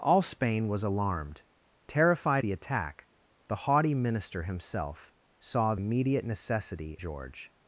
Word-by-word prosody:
All 175 +6 +7
Spain 110 -8 +1
was 105 0 -2
alarmed: 95 -7 -2 0.4
terrified 150 -3 +4
the 110 -6 0
attack, 95 - -4 0.4
the - - -5
haughty 150 +2 +5
minister 115 -8 -1
himself 85 -4 -6 0.2
saw 110 -1 +1
immediate 125 +7 +1
necessity 105 -8 -2
George. 75 -7 -11
110 Hz, 115 wpm, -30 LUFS, 90-135 Hz, 0.4 s, All